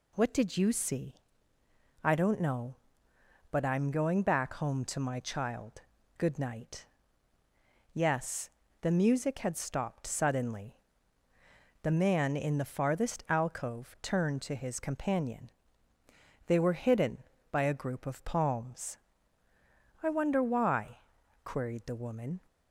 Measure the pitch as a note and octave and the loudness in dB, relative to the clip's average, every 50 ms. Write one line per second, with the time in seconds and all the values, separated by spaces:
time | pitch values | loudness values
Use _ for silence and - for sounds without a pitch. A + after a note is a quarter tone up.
0 | _ _ _ G3 A3 B3 - C#4 A#3+ F3+ - F3+ F#3+ G#3+ A#3 - - - C#3 B2 | _ _ _ 2 2 2 4 0 0 2 2 2 2 2 2 0 -2 -4 -4 -4
1 | - C3 - - _ _ _ _ _ _ _ _ _ _ _ _ _ _ _ - | -6 -10 -14 -18 _ _ _ _ _ _ _ _ _ _ _ _ _ _ _ -2
2 | - D3+ D#3+ D3+ F3+ G3+ A3 - E3+ D3 B2+ B2 A#2 B2 C3+ _ _ _ _ _ | 2 2 4 4 4 2 2 2 2 0 0 -2 -6 -8 -12 _ _ _ _ _
3 | _ _ _ _ _ _ _ _ _ - - D3 C3+ C3+ C3 C3+ C#3+ C#3+ C#3 D#3 | _ _ _ _ _ _ _ _ _ -2 -2 0 0 2 0 0 0 0 2 2
4 | D#3 D#3+ F3+ G3 G3 G3+ E3+ C3+ C3 - - - D#3+ D3 C3+ C3+ B2 - - C#3+ | 2 4 2 2 4 4 2 2 2 -2 -4 -4 -2 -2 0 -2 -2 -4 -4 -4
5 | C3+ B2+ B2 B2+ - - - D3+ C3+ A#2+ A#2 A#2 A2 G#2+ _ - - _ _ _ | -4 -2 -4 -6 -6 -6 -4 -4 -4 -4 -4 -6 -10 -14 _ -20 -20 _ _ _
6 | _ _ _ - E3+ E3 C#3 - C#3 B2 A#2 A2+ - _ - - - _ _ _ | _ _ _ 0 0 0 0 0 -4 -4 -4 -8 -12 _ -16 -16 -16 _ _ _
7 | _ _ _ _ _ _ _ _ _ _ _ _ _ _ _ _ _ _ _ D#3 | _ _ _ _ _ _ _ _ _ _ _ _ _ _ _ _ _ _ _ 0
8 | E3 D#3+ C#3 B2 - - - - - - _ _ _ _ _ _ - E3 E3+ F3 | 2 2 2 0 -4 -8 -8 -8 -10 -12 _ _ _ _ _ _ 0 2 4 4
9 | F#3+ A3 B3+ B3+ - C#4 C4 - - F#3 D#3+ - - - - C#3 A#2+ A#2 - - | 6 4 4 4 0 -4 -4 -2 -4 -4 -4 -4 -10 -4 -4 -4 -4 -4 -8 -12
10 | - - - - D#3 D3 C3+ C3 A#2+ A#2+ A2+ G2+ G2+ A2+ - _ _ _ _ _ | -10 -8 -2 0 2 2 2 2 0 -2 -4 -8 -10 -14 -18 _ _ _ _ _
11 | _ _ _ _ _ _ _ _ - - - - _ _ _ _ - D3+ D#3+ E3 | _ _ _ _ _ _ _ _ -20 -20 -20 -20 _ _ _ _ 0 2 2 4
12 | F3+ G3 F#3+ D#3+ C#3+ C3+ C#3+ D3 - D3+ D3 C#3+ C#3+ - - - C#3 C#3+ D#3 F3 | 4 4 4 4 2 2 0 0 0 0 0 0 -2 -2 -2 0 0 0 2 2
13 | A3+ A#3+ - - - - D#3+ D#3+ D#3+ E3 - - - A#2+ A#2 A#2 B2+ - - - | 0 -2 -4 -10 -2 0 2 2 2 0 -2 -4 -6 -6 -6 -8 -12 -16 -18 -14
14 | - - - F#3 E3+ D3+ C#3 C3+ - - D3 A#2 C3+ B2+ A#2+ - - - C#3 - | -6 -2 0 2 2 2 0 -2 -4 -6 -6 -6 -6 -6 -6 -6 -4 -6 -6 -4
15 | - G3 G3 F3+ D3+ B2 A2 - A#2 - _ _ _ _ _ _ _ _ _ _ | -2 0 0 0 0 -2 -6 -10 -14 -20 _ _ _ _ _ _ _ _ _ _
16 | _ - _ - - - _ _ - - E3+ E3+ E3 F3 F3 - - B3+ B3+ G#3+ | _ -20 _ -20 -20 -20 _ _ 0 2 4 4 6 4 2 2 4 4 4 4
17 | D#3+ A2+ A#2+ - - _ _ _ _ _ - D3 C#3 C#3+ D3 - - C3 B2+ - | 4 0 0 -8 -16 _ _ _ _ _ 0 2 2 2 0 -2 -4 -6 -6 -6
18 | - C3+ B2+ - - - - E3+ D#3 C#3+ B2+ A#2 A#2 B2+ B2 - - - - _ | -8 -10 -10 -8 -8 -2 0 2 2 2 0 -2 -6 -10 -12 -10 -10 -10 -12 _
19 | _ _ _ _ _ _ _ _ _ _ _ _ _ _ _ _ _ _ _ - | _ _ _ _ _ _ _ _ _ _ _ _ _ _ _ _ _ _ _ -2
20 | - D#4+ D#4 D#4 D4+ D4+ C4+ C4+ B3+ A#3 A#3+ A#3+ A#3+ F#3 C#3 A#2 G#2+ - - - | -2 0 2 2 2 4 4 4 4 4 2 2 4 2 2 0 -2 -6 -18 -20
21 | - _ _ _ _ _ _ _ _ - - C#3+ B2 A#2 A#2 A#2 - - B2 A2+ | -20 _ _ _ _ _ _ _ _ -6 -4 -2 -2 -2 -4 -6 -6 -8 -8 -6
22 | A#2+ A#2 A2+ A2+ A#2 C3 F3 F#3 _ _ _ _ _ _ | -6 -8 -8 -8 -6 -6 -8 -8 _ _ _ _ _ _